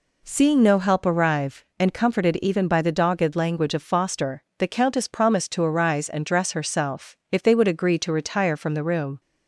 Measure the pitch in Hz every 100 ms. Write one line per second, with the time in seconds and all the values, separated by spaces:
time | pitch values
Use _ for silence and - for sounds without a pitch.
0 | _ _ - - 285 294 220 196 190 190
1 | 185 170 165 151 139 - _ _ 185 -
2 | 233 220 175 - 196 196 180 165 165 160
3 | 170 180 160 170 165 170 151 156 - 180
4 | 185 - 139 131 _ _ 180 - 262 254
5 | - - 226 202 - - 160 160 165 147
6 | 151 151 151 175 185 160 147 - 143 131
7 | - _ _ 190 - 233 202 165 180 165
8 | - 156 - 208 190 151 160 151 156 170
9 | 139 139 _ _